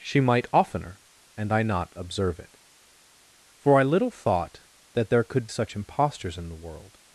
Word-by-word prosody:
She 140 - +2
might 120 -2 +3
oftener, - - +1 0.3
and 105 0 -3
I 110 - +4
not 95 -7 -2
observe 90 0 -4
it; - - -20 1.0
for 140 0 +6
I - - +6
little 180 - +2
thought 90 - -2 0.3
that 115 -4 -1
there 120 -1 +4
could 120 0 -3
such 110 0 -5
impostors 105 - -3
in 85 -1 -11
the 85 - -13
world. 80 -1 -17
110 Hz, 170 wpm, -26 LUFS, 90-130 Hz, 1.0 s, for